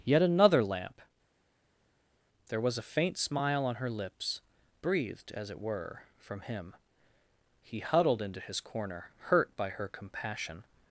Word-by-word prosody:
Yet 150 +7 +6
another 180 - +8
lamp, 95 -3 -5 1.5
there 110 - -2
was 125 0 +1
a 115 - -7
faint 165 +4 +1
smile 140 -1 +1
on 125 -2 -1
her 125 +1 -4
lips 105 -5 -4 0.4
breathed - - -1
as 105 0 -7
it 100 - -11
were 110 -1 -6 0.2
from 100 -1 -9
him. 100 -7 -8 0.9
He 110 - -8
huddled 155 -3 +4
into 95 -2 -6
his - - -4
corner, 95 -6 -8
hurt - - +4
by 95 - -3
her 100 +2 -6
compassion. 100 0 -7
110 Hz, 145 wpm, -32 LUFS, 100-140 Hz, 1.5 s, another